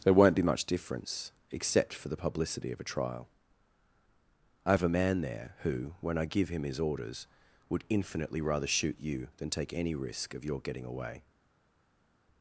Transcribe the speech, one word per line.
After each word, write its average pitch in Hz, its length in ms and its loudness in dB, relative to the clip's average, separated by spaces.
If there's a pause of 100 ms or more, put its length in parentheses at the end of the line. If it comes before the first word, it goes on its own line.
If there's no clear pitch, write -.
There 95 100 8
won't 95 220 10
be 98 60 4
much 85 240 2
difference, - 640 -4 (200)
except - 420 0
for - 140 -12
the 73 80 -2
publicity 80 560 -2
of - 80 -8
a - 60 -10
trial. 62 420 -4 (1400)
I've 92 180 4
a 85 60 4
man 92 300 2
there 62 400 -6
who, 71 400 -4
when 82 180 -2
I 80 60 0
give 85 240 0
him 82 160 -4
his 69 160 -4
orders, 64 480 -4 (400)
would 87 220 -2
infinitely 87 500 0
rather 73 280 0
shoot 73 300 0
you 69 300 -4 (100)
than 78 120 -6
take 76 240 -4
any 85 200 -2
risk 65 400 -8
of 65 100 -12
your 71 180 -4
getting 62 240 -8
away. 62 380 -10 (1160)